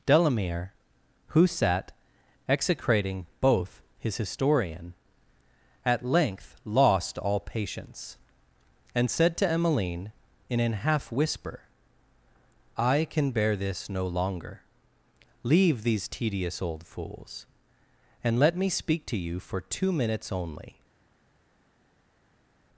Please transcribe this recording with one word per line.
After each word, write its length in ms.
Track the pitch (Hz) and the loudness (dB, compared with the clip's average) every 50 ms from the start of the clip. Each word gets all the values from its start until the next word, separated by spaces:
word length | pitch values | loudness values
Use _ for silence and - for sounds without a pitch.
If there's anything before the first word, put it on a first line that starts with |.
| _ | _
Delamere, 680 | - 139 165 175 151 127 110 98 87 85 85 90 95 _ _ _ _ _ _ _ _ _ _ _ | 6 6 6 6 4 2 2 0 0 -2 -4 -4 -6 _ _ _ _ _ _ _ _ _ _ _
who 200 | - - 156 180 | 0 4 4 4
sat 440 | 185 - - - 92 87 95 - - - _ _ _ _ _ _ _ _ _ _ - | 4 2 0 2 2 2 0 -2 -8 -20 _ _ _ _ _ _ _ _ _ _ -2
execrating 760 | 139 143 - - - - - - 117 104 95 95 95 95 90 - _ _ | 0 0 2 -2 -2 -2 2 2 2 2 2 0 -4 -6 -8 -12 _ _
both 420 | - 135 123 95 107 - - - - _ _ _ | 2 4 4 4 0 -4 -10 -20 -20 _ _ _
his 180 | - 113 - | -6 -4 -2
historian, 760 | - 110 - - - 135 143 151 131 101 82 80 - 87 87 90 _ _ _ _ _ _ _ _ _ _ _ _ _ _ _ _ _ _ | -2 -6 -6 -4 -2 0 2 2 2 0 -2 -6 -10 -12 -14 -16 _ _ _ _ _ _ _ _ _ _ _ _ _ _ _ _ _ _
at 200 | 123 120 113 120 | 0 0 0 0
length 500 | 123 143 175 156 110 92 - - - - - _ | 0 2 2 2 2 -2 -8 -14 -20 -20 -16 _
lost 520 | 110 107 127 139 117 98 90 - - - | 0 4 6 6 6 6 4 0 -4 -8
all 220 | - - 101 101 101 | -4 -2 0 -2 -2
patience; 800 | - - - 117 104 95 - - 95 - - - - - - - - _ _ _ _ _ _ _ _ _ _ _ _ - _ | -2 -4 -6 -4 -4 -4 -6 -12 -12 -14 -16 -16 -16 -16 -18 -20 -20 _ _ _ _ _ _ _ _ _ _ _ _ -4 _
and 160 | 123 123 120 | 0 0 0
said 260 | - - 165 175 165 | 2 2 2 2 2
to 120 | - 202 175 | 0 0 0
Emmeline, 600 | 160 165 170 170 156 117 95 90 87 87 95 107 - _ _ _ _ _ _ - | 2 0 2 2 2 2 0 0 -2 -4 -8 -10 -12 _ _ _ _ _ _ -2
in 100 | 123 120 | 0 0
an 140 | 117 117 113 | 0 0 0
half 380 | 98 104 156 156 143 - - | -2 0 0 0 0 -2 -4
whisper, 500 | 117 127 156 156 - - - - - - - _ _ _ _ _ _ _ _ _ _ _ _ _ _ _ _ _ _ _ _ _ _ | 0 0 0 0 -2 -6 -8 -10 -10 -10 -18 _ _ _ _ _ _ _ _ _ _ _ _ _ _ _ _ _ _ _ _ _ _
'I 280 | - 117 123 139 151 160 - | -2 0 2 2 2 0 0
can 200 | - 156 143 139 | 0 0 0 2
bear 240 | 117 113 107 110 107 | 2 2 2 2 0
this 340 | 95 98 98 92 - - - | 0 -2 -4 -4 -6 -8 -6
no 180 | 98 95 92 | -4 -2 -2
longer: 560 | 90 87 90 92 98 95 85 - - 92 - _ _ _ _ _ _ _ _ _ _ _ _ - _ _ _ - | 0 0 0 0 0 -2 -6 -8 -12 -14 -16 _ _ _ _ _ _ _ _ _ _ _ _ -20 _ _ _ 0
leave 400 | 120 147 185 196 175 139 113 104 | 4 4 6 6 4 2 2 0
these 240 | 120 113 101 - | 0 0 0 -2
tedious 560 | - - - 117 110 98 95 90 87 - - 95 | -6 -6 -4 -2 -2 0 -2 -4 -4 -4 -4 -4
old 200 | 85 80 80 85 | -4 -6 -6 -12
fools, 640 | - - - 85 - - - - - - - - _ _ _ _ _ _ _ _ _ _ _ _ _ _ _ - | -12 -10 -10 -8 -8 -10 -14 -14 -16 -16 -18 -18 _ _ _ _ _ _ _ _ _ _ _ _ _ _ _ -2
and 160 | 117 113 120 | 0 4 4
let 180 | 139 165 165 | 4 4 4
me 120 | 180 190 190 | 2 -2 -2
speak 360 | - - - - 156 - _ | -2 -4 -2 -2 -2 -2 _
to 140 | - 123 98 | -6 -4 -4
you 200 | 85 85 85 90 | -2 -4 -4 -6
for 220 | - - - 92 | -6 -6 -6 -6
two 320 | - _ - - 190 190 | -6 _ -4 -2 0 0
minutes 400 | 180 151 123 107 110 107 - - | 0 0 0 0 -2 -4 -4 -6
only.' 460 | 98 92 87 82 76 - - - - _ _ _ _ _ _ _ _ _ _ _ _ _ _ _ _ _ _ _ _ _ _ _ _ _ _ _ _ _ _ _ _ _ _ _ _ _ _ _ _ | -4 -4 -4 -6 -8 -12 -14 -16 -18 _ _ _ _ _ _ _ _ _ _ _ _ _ _ _ _ _ _ _ _ _ _ _ _ _ _ _ _ _ _ _ _ _ _ _ _ _ _ _ _